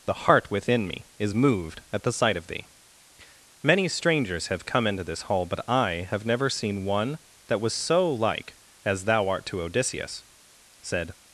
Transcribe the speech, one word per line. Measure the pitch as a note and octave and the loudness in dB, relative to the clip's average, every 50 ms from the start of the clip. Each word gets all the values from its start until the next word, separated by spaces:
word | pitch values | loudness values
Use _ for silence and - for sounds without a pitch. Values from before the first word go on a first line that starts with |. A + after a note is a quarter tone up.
| _ | _
The | - G2 | -4 -4
heart | - - - D#3+ B2 - - | 0 4 6 6 6 4 2
within | G#2 G2 - - A#2+ A#2 G#2 | -4 -2 2 2 2 2 2
me | F2 - - - - - - | -2 -6 -8 -12 -16 -6 -4
is | G#2+ G#2 G2 | -4 0 2
moved | A2+ C3+ C#3+ A#2+ F#2 E2 D#2+ - - - - | 4 4 4 4 2 -2 -6 -10 -14 -10 -6
at | - G2+ - | -6 -2 -2
the | B2 A#2+ | -2 0
sight | - B2 A2+ G2 | 2 2 2 2
of | F2 E2 | 0 -4
thee. | - - - - - - - - - _ _ - - - - - - - - - - - - | -8 -12 -12 -12 -16 -20 -20 -20 -20 _ _ -20 -20 -20 -20 -20 -20 -20 -20 -20 -20 -16 0
Many | - D3 E3+ G3 F#3+ E3 | 4 4 4 4 2 0
strangers | - - - E3+ D#3+ D3+ B2+ F#2 F2+ E2 - | -2 0 2 2 4 4 0 0 -2 -6 -2
have | - F#2+ F2 - | -4 -4 -4 -4
come | - - B2+ A2+ | 0 0 2 2
into | G#2+ G2+ F#2 F2 | 2 0 -2 -4
this | E2 E2 - - | -6 -6 -8 -4
hall, | - G#2 F#2 F2+ | -2 0 0 0
but | E2+ - E2+ - | -2 -4 -6 -2
I | - B2 C3 A#2+ F#2+ E2+ E2+ F2+ F2+ | 0 2 2 2 2 0 -4 -4 -4
have | G#2+ G2+ G#2+ | -4 -4 0
never | A#2 A#2 B2 C3+ | 0 0 0 0
seen | C3 - - - G#2+ G2+ G2 F#2+ | -2 -2 -2 -4 -4 -2 -2 -2
one | G2 G2+ G2+ G#2+ C3 D3+ - - - - - - | 0 0 0 0 -2 -4 -8 -12 -20 -20 -20 -4
that | - A#2 G#2 | -2 -2 0
was | A2+ A2+ - | 0 -2 -2
so | - - - E3 F3+ F#3 E3+ | -2 -2 2 2 2 2 2
like | C#3 A2 A2+ G#2 E2 - - - - - - - - - - | 0 0 0 0 0 -2 -6 -12 -20 -20 -20 -20 -20 -4 -2
as | G#2+ G2 F#2 F#2 | 0 0 0 2
thou | G#2+ A2 A2 G2+ | 2 2 4 4
art | F#2+ F#2+ - - | 2 0 -2 -4
to | - - F#2 | -6 -6 -4
Odysseus.' | E2+ E2+ F2 B2 B2+ - - - - - - - - - - - - - - - - - - - | -4 0 0 0 0 0 -4 -6 -8 -8 -10 -16 -16 -20 -20 -20 -20 -20 -20 -20 -20 -20 -20 -16
Said | - - G#2+ F2+ E2+ E2+ F#2 - - - | -8 -4 -4 -4 -4 -4 -10 -16 -20 -20